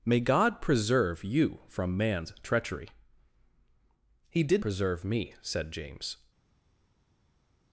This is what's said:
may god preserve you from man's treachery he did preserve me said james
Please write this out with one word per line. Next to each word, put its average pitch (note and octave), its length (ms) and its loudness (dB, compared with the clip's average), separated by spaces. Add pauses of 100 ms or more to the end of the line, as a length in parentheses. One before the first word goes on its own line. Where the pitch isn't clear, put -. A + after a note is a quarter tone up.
may A#2+ 160 4
god D#3 420 2
preserve A2 600 2
you A#2 440 0
from F2+ 280 -2
man's F#2+ 440 0
treachery E2+ 500 -4 (1400)
he E3 100 2
did F3 240 2
preserve F#2+ 440 0
me G#2+ 360 -2
said D#2+ 300 -6
james - 540 -12 (1500)